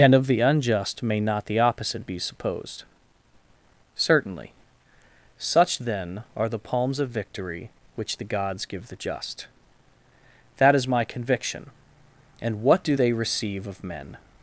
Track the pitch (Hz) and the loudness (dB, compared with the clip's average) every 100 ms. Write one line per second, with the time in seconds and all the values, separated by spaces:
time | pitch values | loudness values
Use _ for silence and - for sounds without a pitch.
0 | 139 131 131 113 123 151 123 104 98 - | 8 6 6 4 4 4 2 0 0 -4
1 | 117 107 107 104 - 107 120 - 113 110 | -2 0 0 -2 0 2 2 2 -8 -8
2 | - 90 - - 107 85 - - - _ | -8 -8 -8 -6 -4 -4 -8 -16 -18 _
3 | _ _ _ _ _ _ _ _ _ - | _ _ _ _ _ _ _ _ _ -6
4 | - 156 - 85 57 _ _ _ _ _ | 2 2 2 -12 -14 _ _ _ _ _
5 | _ _ _ _ - 160 175 - 120 101 | _ _ _ _ 0 4 4 2 -4 -4
6 | 87 95 - - 113 107 - 123 127 135 | -6 -8 -10 -4 -2 -2 -2 0 0 -2
7 | 135 117 - - 92 85 107 _ _ - | -2 -4 -6 -8 -8 -8 -12 _ _ -8
8 | 107 - 107 104 98 95 - 98 120 107 | -6 -6 -4 -2 -2 -6 -8 -10 -10 -10
9 | 98 62 - - - _ _ _ _ _ | -6 -6 -8 -12 -16 _ _ _ _ _
10 | _ _ _ - _ - 135 143 127 123 | _ _ _ -20 _ 4 6 6 2 0
11 | 113 127 120 123 - - 143 _ _ _ | 0 -6 -2 -2 -2 -8 -14 _ _ _
12 | _ _ _ - 117 107 120 185 - 139 | _ _ _ -6 -4 0 4 4 4 2
13 | 120 117 113 - 107 98 101 92 92 78 | 2 2 -2 -2 -4 -4 -8 -10 -10 -10
14 | 69 65 - _ | -12 -18 -20 _